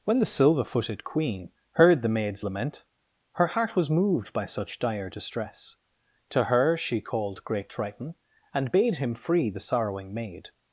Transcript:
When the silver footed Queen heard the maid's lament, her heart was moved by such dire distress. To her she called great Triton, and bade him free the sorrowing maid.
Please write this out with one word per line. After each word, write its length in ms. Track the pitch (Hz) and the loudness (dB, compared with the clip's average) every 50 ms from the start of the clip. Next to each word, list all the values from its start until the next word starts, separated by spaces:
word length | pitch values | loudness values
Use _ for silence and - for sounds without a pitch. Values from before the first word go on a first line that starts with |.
| _ | _
When 160 | - 226 262 | 2 2 2
the 60 | 220 | 2
silver 380 | - - - 135 147 165 143 110 | 2 4 6 6 6 6 4 0
footed 400 | - - 120 110 - 107 - - | 0 -2 -2 -2 -2 -8 -8 -10
Queen 480 | - - 160 160 135 101 92 90 - _ _ _ _ _ | -6 -4 -2 -2 -2 -4 -6 -10 -14 _ _ _ _ _
heard 280 | - 165 175 175 131 | 8 8 8 8 6
the 80 | 110 110 | 2 0
maid's 340 | 113 113 107 104 98 - | 0 0 0 -2 -4 -4
lament, 440 | - 98 95 98 113 151 - - - _ _ _ _ _ _ _ _ _ _ | -6 -4 -4 -4 -4 -6 -6 -10 -20 _ _ _ _ _ _ _ _ _ _
her 140 | - 175 | 0 0
heart 280 | 165 - 226 233 220 - | 2 2 -4 -4 0 0
was 160 | 185 165 135 | 0 2 2
moved 420 | 156 165 196 208 185 123 101 - _ | 2 2 4 2 2 0 -2 -4 _
by 120 | 110 98 | -4 -4
such 360 | - - - 101 - - - | -2 -4 -4 -4 -6 -4 -4
dire 300 | - 117 110 104 95 92 | -2 -2 -2 -4 -6 -6
distress. 680 | - 107 - - - 117 107 101 - - - - - _ _ _ _ _ _ _ _ _ _ _ | -8 -8 -10 -6 -6 -6 -6 -6 -8 -10 -10 -10 -12 _ _ _ _ _ _ _ _ _ _ _
To 140 | - 135 113 | 0 0 2
her 320 | 104 123 123 135 156 170 | 4 4 4 4 2 2
she 240 | 160 - - 123 110 | 0 -2 -2 -2 -2
called 440 | - - - 113 104 101 98 - _ | -2 -4 -4 -4 -4 -4 -8 -10 _
great 240 | - 113 101 98 - | -4 -4 -4 -4 -6
Triton, 460 | - - 110 104 104 - 120 156 170 _ _ _ _ _ _ _ | -8 -6 -6 -6 -8 -10 -12 -12 -12 _ _ _ _ _ _ _
and 220 | - 143 139 120 | -4 -4 -2 2
bade 240 | - - 240 247 180 | 2 2 4 2 0
him 180 | 127 139 120 113 | 0 -2 -4 -4
free 360 | - - - 170 175 139 110 | -4 -2 0 0 2 2 0
the 100 | 92 - | -2 -4
sorrowing 540 | - - 135 120 113 104 98 98 95 95 101 | -4 -2 0 0 0 -2 -4 -6 -8 -8 -8
maid. 360 | 113 117 104 87 85 - - _ _ _ _ | -8 -8 -8 -12 -14 -16 -18 _ _ _ _